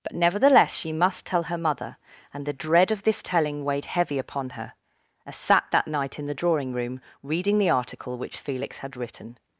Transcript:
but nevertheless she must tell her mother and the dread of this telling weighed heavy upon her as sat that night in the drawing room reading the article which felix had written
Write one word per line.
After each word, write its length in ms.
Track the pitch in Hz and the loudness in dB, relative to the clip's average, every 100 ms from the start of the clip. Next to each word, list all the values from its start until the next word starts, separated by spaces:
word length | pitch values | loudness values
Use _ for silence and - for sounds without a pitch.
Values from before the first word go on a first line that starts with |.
but 100 | - | -6
nevertheless 600 | 170 175 190 277 254 165 | 0 2 4 6 6 6
she 160 | - 160 | 0 -4
must 340 | 160 180 - | 0 0 0
tell 180 | - 175 | -2 -2
her 140 | 156 170 | 0 -2
mother 400 | 165 143 113 - _ - _ | 0 -2 -6 -10 _ -20 _
and 120 | 147 | -6
the 80 | 143 | -6
dread 380 | 139 156 165 190 | -6 4 4 4
of 120 | 208 | 2
this 180 | 220 214 | 0 0
telling 420 | - 180 151 147 | 0 0 0 -2
weighed 220 | 143 143 | -2 -2
heavy 320 | - 180 170 139 | -2 -2 0 -2
upon 340 | - 143 131 | -2 -6 -6
her 220 | - - _ _ _ _ _ - | -8 -10 _ _ _ _ _ -12
as 100 | - | -8
sat 280 | - 196 - | 2 2 4
that 160 | 170 - | 0 0
night 320 | 151 139 - | -2 -4 -6
in 80 | 147 | -6
the 80 | |
drawing 380 | 143 175 160 131 | -2 2 2 0
room 280 | 123 120 127 - _ | -4 -4 -6 -12 _
reading 360 | 139 165 185 208 | -6 -2 0 2
the 120 | 190 | 4
article 460 | 131 123 - - 123 | 2 0 -10 -8 -6
which 220 | 123 - | -8 -8
felix 400 | - 131 127 - | -6 -6 -6 -8
had 180 | 139 127 | -10 -8
written 420 | 120 - 110 120 _ | -10 -8 -14 -16 _